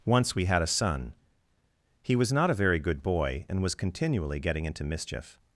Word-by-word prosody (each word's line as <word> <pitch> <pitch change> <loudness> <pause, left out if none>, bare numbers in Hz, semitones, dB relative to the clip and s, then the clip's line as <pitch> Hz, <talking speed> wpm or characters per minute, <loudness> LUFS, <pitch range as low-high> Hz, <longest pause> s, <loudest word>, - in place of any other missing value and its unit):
Once 125 +1 +4
we 95 - 0
had 90 -2 +3
a - - -1
son. 80 - 0 0.9
He 125 - +1
was 125 +1 +2
not 165 +6 +4
a - - +3
very 95 -5 +3
good 75 -3 -3
boy 75 -8 -1
and 95 0 -2
was 90 -2 0
continually 95 - -2
getting 80 +1 -2
into 75 -1 -6
mischief. 80 +2 -7
90 Hz, 195 wpm, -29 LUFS, 80-115 Hz, 0.9 s, Once